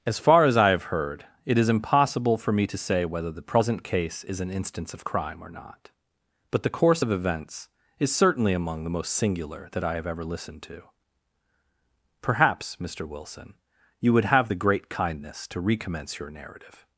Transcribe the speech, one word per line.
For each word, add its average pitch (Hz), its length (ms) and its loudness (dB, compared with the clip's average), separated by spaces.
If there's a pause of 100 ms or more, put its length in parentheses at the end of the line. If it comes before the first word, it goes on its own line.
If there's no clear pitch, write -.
As 110 140 -2
far 160 280 8
as 123 120 4
I 104 120 8
have 92 160 2
heard, 73 400 -4 (200)
it 117 140 4
is 113 100 4
impossible 120 680 2
for - 140 -2
me 104 140 2
to 98 120 -8
say 90 280 0
whether 82 260 -4
the 78 120 -12
present 113 400 0
case 85 400 -4
is 92 180 -6
an 92 80 -4
instance - 460 -8
of - 100 -20
crime 80 400 -6
or 87 80 -16
not, - 400 -20 (600)
but 110 120 -2
the 117 60 -2
course 165 340 4
of 120 100 0
events 87 600 -4 (280)
is - 160 -2
certainly 131 380 2
among 82 320 -2
the 82 60 -6
most 85 240 -6
singular 82 580 -4
that 90 120 -4
I 82 100 -2
have 82 120 -6
ever 82 180 -6
listened 80 400 -10
to. 78 180 -16 (1400)
Perhaps, 120 580 0
Mister 85 280 -8
Wilson, - 480 -14 (440)
you 120 140 4
would 117 140 4
have 123 240 4
the 104 80 0
great 98 340 0
kindness 78 560 -6
to - 140 -8
recommence 90 580 -2
your 73 140 -12
narrative. - 540 -18 (120)